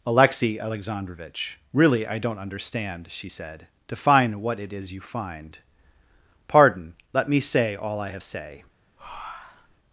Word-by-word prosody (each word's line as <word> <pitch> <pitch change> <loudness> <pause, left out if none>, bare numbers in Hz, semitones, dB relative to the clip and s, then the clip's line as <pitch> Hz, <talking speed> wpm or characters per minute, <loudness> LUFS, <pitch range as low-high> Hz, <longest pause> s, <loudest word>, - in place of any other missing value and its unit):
"Alexey 125 -2 +4
Alexandrovitch, 100 -7 -7
really 130 -6 +5
I 105 - -4
don't 110 -2 -4
understand," 95 -2 -7
she - - -10
said. - - -10 0.2
"Define 125 -8 +4
what 115 -1 -3
it 100 0 -11
is 95 -2 -9
you 95 - -12
find...." 85 -9 -10 0.9
"Pardon, 95 - +6 0.2
let 135 +2 0
me 145 -1 +3
say 115 -5 +2
all 105 +1 -6
I 100 -1 -6
have 95 -2 -11
say. - - -9
105 Hz, 135 wpm, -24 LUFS, 95-120 Hz, 0.9 s, Pardon